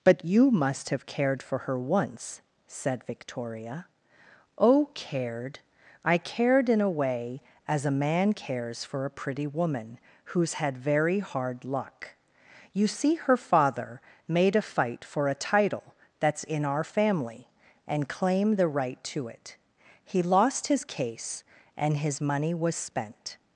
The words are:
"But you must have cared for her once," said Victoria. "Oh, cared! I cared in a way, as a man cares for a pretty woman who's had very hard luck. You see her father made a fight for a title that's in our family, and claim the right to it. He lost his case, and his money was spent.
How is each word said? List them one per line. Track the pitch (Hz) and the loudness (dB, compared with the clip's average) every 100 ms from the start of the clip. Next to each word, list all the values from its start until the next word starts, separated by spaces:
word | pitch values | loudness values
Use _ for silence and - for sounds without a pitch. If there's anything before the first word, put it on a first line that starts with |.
"But | 190 185 | 6 4
you | 165 208 269 | 4 6 6
must | 208 135 139 - | 6 2 -2 -4
have | 139 | -4
cared | - - 135 135 | -4 -2 0 0
for | - 131 | -4 -6
her | - 127 | -2 -4
once," | 127 190 139 110 - - _ _ _ | 0 0 0 -6 -14 -16 _ _ _
said | - 139 123 | -6 -4 -4
Victoria. | - 117 - - 117 113 113 143 180 _ _ _ - - _ - | -6 -12 -10 -8 -8 -8 -8 -10 -12 _ _ _ -20 -20 _ 4
"Oh, | 220 277 294 | 6 6 2
cared! | - - 139 123 117 127 - _ _ - - | -6 -6 -4 -4 -6 -8 -12 _ _ -20 -6
I | 160 175 | 0 0
cared | - - 240 269 247 | 0 0 4 4 4
in | 220 | 2
a | 202 | 2
way, | 156 135 123 120 131 _ _ - | 0 0 -2 -6 -10 _ _ -2
as | 151 | 0
a | 143 | 2
man | 139 143 165 202 | 0 2 2 2
cares | 208 - 127 117 120 | 0 -4 -4 -4 -8
for | - 139 | -8 -6
a | 139 | -6
pretty | - - 131 | -6 -6 -4
woman | 147 147 170 135 110 120 _ _ | -4 -2 -2 -2 -6 -16 _ _
who's | - 180 165 | -4 0 0
had | - 151 127 | 0 -2 -2
very | 131 147 160 196 | 0 2 2 0
hard | 185 135 127 123 | -2 -4 -4 -6
luck. | 123 135 - _ - _ _ _ _ - - | -4 -4 -6 _ -18 _ _ _ _ -20 -8
You | 190 208 | 0 0
see | - 285 | 2 0
her | 330 - 254 | 0 2 2
father | - 170 143 127 113 120 - - - | 4 4 4 0 -10 -14 -20 -18 -2
made | 170 190 | 2 4
a | 214 | 2
fight | - - 123 120 | 0 -2 -2 -4
for | - 156 143 | -8 -2 -2
a | |
title | 139 - 208 202 110 - _ _ _ | -2 2 2 2 -2 -10 _ _ _
that's | 151 - | 0 0
in | - 151 | -6 -4
our | 147 143 | -2 -2
family, | 160 - 214 185 117 113 - _ _ _ - | -2 0 2 0 -2 -10 -20 _ _ _ -6
and | 147 - | -4 -4
claim | - 185 185 208 | -2 0 2 2
the | 208 170 | 2 0
right | 143 127 131 | 0 -4 -6
to | - 156 117 | -8 -8 -8
it. | - - - _ _ - - | -12 -20 -20 _ _ -20 -20
He | - 185 | -4 -2
lost | 175 185 247 - - | 4 4 4 0 0
his | 285 | -2
case, | - - 123 113 - - _ - _ - | -2 -6 -6 -6 -12 -12 _ -20 _ -4
and | 151 147 | -2 0
his | 156 139 | -2 -2
money | 147 143 156 | -2 0 -2
was | 170 165 | -2 -2
spent. | 160 - - 107 - - - _ | -4 -6 -8 -8 -12 -16 -18 _